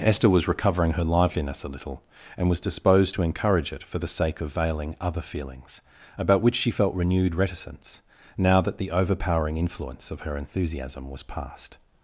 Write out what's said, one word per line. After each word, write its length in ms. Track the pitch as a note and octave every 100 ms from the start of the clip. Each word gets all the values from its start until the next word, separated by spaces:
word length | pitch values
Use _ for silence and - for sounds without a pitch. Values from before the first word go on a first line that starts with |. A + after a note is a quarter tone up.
Esther 280 | A2 G#2 A2
was 180 | F#2 E2
recovering 460 | F2 G#2+ F2 E2
her 100 | E2
liveliness 600 | E2 E2+ F2+ F2+ C#2+ C#2+
a 40 | D2
little, 360 | C#2 D2 C2+ _ - - -
and 120 | F2+
was 100 | F2
disposed 560 | - - G2 F#2+ F#2+
to 100 | -
encourage 500 | E2 - G#2+ F#2 C#2+
it 100 | C#2
for 160 | - F2
the 80 | E2+
sake 340 | - D#2+ -
of 120 | D#2
veiling 440 | E2+ E2 D#2 D2+ D#2+
other 200 | F2+ E2
feelings, 600 | - D#2 C2+ B1+ - - _ _ - -
about 240 | F#2+ G2
which 140 | A#2 -
she 160 | A#2+
felt 260 | - G2
renewed 400 | F2+ F2 F#2 F#2
reticence, 680 | E2 F#2+ F2 - C#2+ - - _ _ - -
now 240 | F#2 F#2+
that 160 | F#2+ -
the 140 | F#2
overpowering 680 | F2 F#2 F#2 F2 E2 D#2 D#2
influence 540 | E2+ - C#2 C2 -
of 100 | D2+
her 160 | D#2 D2
enthusiasm 720 | C#2+ F#2+ E2+ D2+ C2 C2+ C2+
was 140 | C2+
past. 540 | - - C2 - - - _ _